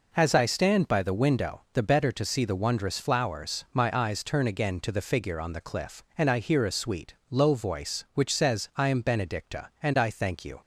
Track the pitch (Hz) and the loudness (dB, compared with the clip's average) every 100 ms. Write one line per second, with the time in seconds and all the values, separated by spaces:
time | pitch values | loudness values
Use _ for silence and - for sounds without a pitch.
0 | _ - 160 151 117 - 185 208 151 104 | _ 2 4 4 2 2 4 4 4 2
1 | 92 95 143 127 85 - _ - 104 147 | 2 2 2 2 -2 -6 _ -2 2 2
2 | 139 - 110 - 107 95 110 120 98 - | 2 -2 -4 -2 0 0 0 0 -2 -4
3 | - 123 117 78 73 - - 131 120 123 | 0 0 0 -6 -8 -10 -4 0 0 0
4 | 113 104 - 147 123 95 104 90 - 101 | -2 -4 -2 0 0 0 -2 -2 -2 -4
5 | - 135 98 82 82 82 - 95 73 - | -2 -2 -2 -6 -6 -8 -8 -8 -8 -14
6 | _ - 147 123 107 156 104 - 120 90 | _ -2 0 0 2 2 2 -2 -4 -6
7 | - - _ 123 147 131 107 78 73 - | -8 -20 _ 2 2 2 -2 -4 -6 -8
8 | - - 139 - 147 107 - - 139 131 | -4 -2 0 2 2 0 -4 -2 0 2
9 | 120 117 90 82 - 87 - _ 151 139 | 0 0 -2 -6 -6 -12 -12 _ 0 2
10 | 113 - 98 87 71 62 | 0 -2 -4 -4 -10 -12